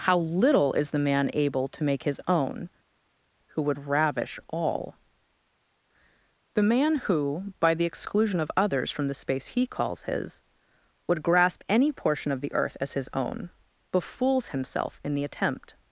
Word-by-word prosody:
How 185 -1 +5
little 170 - +4
is 145 -1 +1
the 145 0 0
man 140 -1 +2
able 140 -3 +1
to 150 - -8
make 140 0 0
his 145 -3 -2
own, 170 -7 0 0.8
who 155 - -2
would 145 -1 -2
ravish 150 +1 0
all! - - -3 1.6
The 210 - +4
man 270 +9 +4
who, 180 - -1
by 165 0 +5
the 170 - +1
exclusion 200 +2 0
of 155 - -2
others 190 -10 +2
from 145 - -2
the 140 - -2
space 135 0 -4
he 250 0 +2
calls - - -4
his, - - -5 0.6
would 175 -3 +1
grasp 180 +2 +4
any 255 +9 +4
portion 150 - -1
of 135 - -3
the 145 - -5
earth - - 0
as 135 +1 -3
his 135 -1 -3
own, 135 +6 -4 0.4
befools 255 +8 +1
himself 135 -3 -4
in 145 - -2
the 140 - -1
attempt. 145 - -3
155 Hz, 160 wpm, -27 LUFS, 140-190 Hz, 1.6 s, How